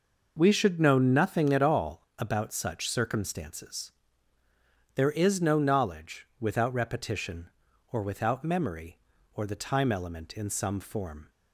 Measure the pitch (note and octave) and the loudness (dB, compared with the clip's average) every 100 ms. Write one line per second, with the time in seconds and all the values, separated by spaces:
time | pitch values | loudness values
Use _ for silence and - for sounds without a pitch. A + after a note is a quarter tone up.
0 | _ _ _ - F3+ G#3 G#3 E3+ D3+ C3+ | _ _ _ 4 4 6 2 4 6 6
1 | B2+ C3 F3+ F3 C#3+ C#3 C#3+ C#3 D#2 D#2+ | 6 4 2 2 2 4 4 2 -2 -8
2 | _ - G#2 G#2+ A2 - G2+ - - - | _ -10 -4 -2 -4 -6 -6 -6 -6 -2
3 | A2+ A2+ G2 - D2+ - - - - _ | -2 -2 -4 -8 -12 -14 -14 -14 -14 _
4 | _ _ _ _ _ _ _ _ _ - | _ _ _ _ _ _ _ _ _ 0
5 | C#3 D#3 F#3 G3 E3 D3+ C#3+ C#3 A2+ D#2+ | 0 2 0 2 2 4 4 2 2 -4
6 | E2 - - _ A2 A#2 A#2+ B2 A#2 B2 | -16 -18 -18 _ -2 0 0 -2 -4 -6
7 | - G2+ - E2+ E2+ _ _ _ _ A#2 | -6 -6 -6 -10 -14 _ _ _ _ -4
8 | G2+ G2 A2+ B2+ D#3+ F3+ B2+ D#2+ E2 _ | -4 -2 -2 -2 -2 -2 -2 -4 -12 _
9 | _ _ _ - G#2 G#2 - C3+ C3+ G2 | _ _ _ -8 -6 -6 -2 0 2 0
10 | F2+ E2 E2 - G2+ - G2+ G2 - A2 | -4 -10 -12 -8 -6 -4 -4 -4 -6 -8
11 | F2+ D2+ D#2 _ _ | -8 -12 -18 _ _